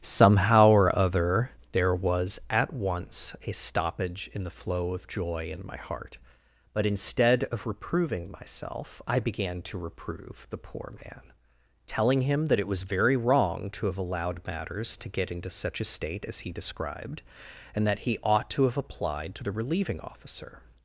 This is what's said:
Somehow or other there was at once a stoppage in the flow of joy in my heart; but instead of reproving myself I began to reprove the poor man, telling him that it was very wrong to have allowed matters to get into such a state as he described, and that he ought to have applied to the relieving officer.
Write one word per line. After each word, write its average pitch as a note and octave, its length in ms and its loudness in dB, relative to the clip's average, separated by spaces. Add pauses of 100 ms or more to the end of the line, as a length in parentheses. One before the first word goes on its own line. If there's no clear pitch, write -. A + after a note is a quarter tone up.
Somehow G#2+ 640 8
or G2+ 280 6
other F#2 540 0 (220)
there F2+ 200 2
was F2+ 460 0 (100)
at A2+ 240 -2
once F#2+ 640 -2 (100)
a G#2 60 -6
stoppage F2+ 840 0
in G2+ 100 -6
the F2 60 -8
flow F2+ 460 -4
of F2 120 -12
joy E2 460 -6
in E2+ 100 -12
my - 140 -12
heart; - 400 -12 (560)
but G#2+ 140 0
instead A#2+ 680 4
of A2 140 -8
reproving A2 680 -4
myself - 760 -4
I B2 120 2
began F#2 440 -4
to - 160 -8
reprove - 720 -10
the - 60 -6
poor - 460 -12
man, - 180 -16 (640)
telling C3 340 2
him C#3+ 240 0
that B2+ 140 4
it F#2+ 80 -2
was F#2+ 160 0
very G2+ 340 2
wrong G#2 540 2
to - 160 -4
have F#2 100 -2
allowed F2+ 480 -4
matters E2+ 520 -4
to - 120 -10
get F#2 220 -4
into F2+ 180 -8
such - 320 2
a - 40 0
state - 400 2
as - 160 -2
he F2 100 -8
described, F#2 720 -6 (500)
and G#2+ 140 0
that G#2 180 -2
he A#2 160 -2
ought G#2+ 300 0
to C#3 140 2
have B2 120 0
applied D#2+ 600 -6
to - 80 -12
the G#2 80 -4
relieving B2 500 -4
officer. - 600 -8 (240)